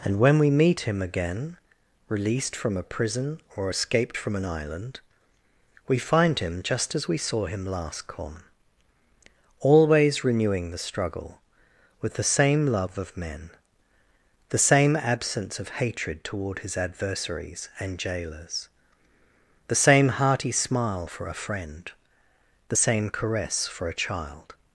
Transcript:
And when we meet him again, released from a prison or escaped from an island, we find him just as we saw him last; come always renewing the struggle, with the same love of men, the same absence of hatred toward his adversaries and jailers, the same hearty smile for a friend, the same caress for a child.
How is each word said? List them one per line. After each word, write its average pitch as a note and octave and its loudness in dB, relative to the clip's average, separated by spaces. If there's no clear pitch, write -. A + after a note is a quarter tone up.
And G2+ 0
when C#3+ 6
we D3 6
meet D#3 4
him G2+ -2
again, F#2 -4
released A2 -2
from G#2+ -2
a F2+ -4
prison B2 -4
or F#2+ -4
escaped - -2
from G#2+ -4
an F#2+ -4
island, E2 -6
we C3 4
find D#3+ 2
him F2+ -4
just - -4
as D3+ -2
we E3 -2
saw G#2+ -2
him F#2+ -6
last; F2 -6
come D#2+ -10
always D3+ 6
renewing G#2 2
the E2+ -8
struggle, - -6
with A2 -4
the G#2+ -2
same D3 4
love G2 0
of F#2+ -8
men, D#2+ -8
the A#2+ 0
same D3 6
absence A#2+ -2
of G2+ -8
hatred G2+ -6
toward G2 -6
his - -8
adversaries F2 -6
and F#2+ -6
jailers, E2+ -8
the - -2
same C#3 6
hearty C3+ 0
smile G#2 -2
for F2+ -10
a E2+ -8
friend, E2+ -10
the B2 -2
same G#2+ 2
caress A2 -2
for - -6
a E2 -6
child. D#2 -8